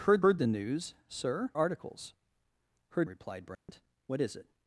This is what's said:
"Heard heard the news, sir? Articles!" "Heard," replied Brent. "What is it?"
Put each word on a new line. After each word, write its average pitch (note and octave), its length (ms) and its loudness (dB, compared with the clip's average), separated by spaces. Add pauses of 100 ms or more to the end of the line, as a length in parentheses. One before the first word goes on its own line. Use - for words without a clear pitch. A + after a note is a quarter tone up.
"Heard G3 220 6
heard F#3+ 240 4
the C3 80 2
news, A2+ 480 -2 (140)
sir? D#3+ 460 -4
Articles!" - 600 -4 (760)
"Heard," E3+ 200 2
replied F#2 400 -8
Brent. - 380 -16 (240)
"What C3 160 -2
is G#2+ 160 -2
it?" - 100 -18 (180)